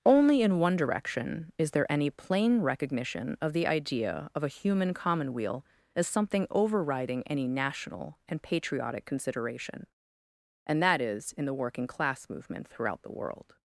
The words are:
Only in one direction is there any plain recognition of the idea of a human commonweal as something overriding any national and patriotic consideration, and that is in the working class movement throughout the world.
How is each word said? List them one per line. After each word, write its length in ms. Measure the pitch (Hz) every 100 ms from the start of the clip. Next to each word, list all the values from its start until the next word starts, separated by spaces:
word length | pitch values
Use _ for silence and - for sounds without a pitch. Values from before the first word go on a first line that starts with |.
Only 360 | - 277 285 285
in 160 | 220 180
one 200 | 175 185
direction 760 | 135 90 - 127 127 160 160 -
is 120 | 156
there 200 | 151 -
any 180 | 147 143
plain 520 | - - 190 226 240
recognition 760 | 139 135 139 127 127 - 156 -
of 140 | 156
the 140 | 160 170
idea 640 | 156 147 127 107 78 -
of 100 | 147
a 80 | 147
human 440 | - 202 196 180
commonweal 680 | 175 175 170 139 120 104 131 - _ _
as 120 | - 175
something 400 | 214 214 202 -
overriding 720 | - 214 214 147 131 127 127 -
any 200 | 143 127
national 720 | 135 135 - - 90 - - -
and 140 | 156
patriotic 640 | - 165 - 135 120 127
consideration, 800 | - 135 - 127 117 123 - - - _ _ _ _ _ _ _
and 160 | - 156
that 200 | 180 160
is 320 | 120 104 -
in 120 | -
the 80 | 143
working 320 | 135 123 -
class 460 | 123 - 147 131 -
movement 360 | 85 - - -
throughout 360 | - 113 85
the 80 | -
world. 460 | - - - - - _ _